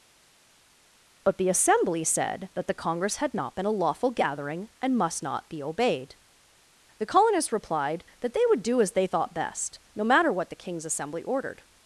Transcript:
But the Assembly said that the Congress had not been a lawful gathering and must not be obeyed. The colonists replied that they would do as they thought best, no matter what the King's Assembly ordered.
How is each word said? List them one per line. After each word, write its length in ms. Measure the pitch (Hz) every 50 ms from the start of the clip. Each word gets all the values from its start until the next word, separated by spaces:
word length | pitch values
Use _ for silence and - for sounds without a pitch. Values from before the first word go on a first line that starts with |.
| _ _ _ _ _ _ _ _ _ _ _ _ _ _ _ _ _ _ _ _ _ _ _ _ _
But 140 | 196 185 -
the 120 | 190 185
Assembly 540 | 185 - - 339 403 480 359 208 165 165 160
said 440 | - - 165 135 107 101 - 190 180 _
that 120 | 180 180
the 80 | - 190
Congress 420 | - - 175 165 170 180 208 -
had 180 | - 285 294 -
not 200 | 196 - - _
been 120 | - 185
a 60 | 208
lawful 380 | 220 202 175 151 151 - - 262
gathering 580 | 233 - - 151 143 147 143 143 156 175 202 226 _ _
and 160 | - 262 262
must 260 | 233 180 165 - -
not 280 | - 139 127 117 - _
be 120 | 170 151
obeyed. 520 | 135 147 160 214 240 247 175 131 131 - - _ _ _ _ _ _ _ _ _ _ _ _ _ _ _ _ _
The 80 | 220
colonists 460 | - - 370 427 466 415 339 302 -
replied 520 | 233 202 - - 165 151 139 143 160 175 - - - _
that 140 | - 247
they 100 | - 427 480 466
would 140 | 440 247
do 180 | 175 233 247 254
as 120 | 214 180
they 140 | - 190 190
thought 300 | - - 165 - - -
best, 440 | 160 139 - - - - - - - _ _ _
no 100 | 208 214
matter 280 | 226 262 311 349 302
what 180 | 196 180 165 -
the 40 | 165
King's 300 | - - 190 175 165 156
Assembly 380 | 160 - - 147 147 156 165
ordered. 400 | - - 247 269 196 127 - - - _ _ _ _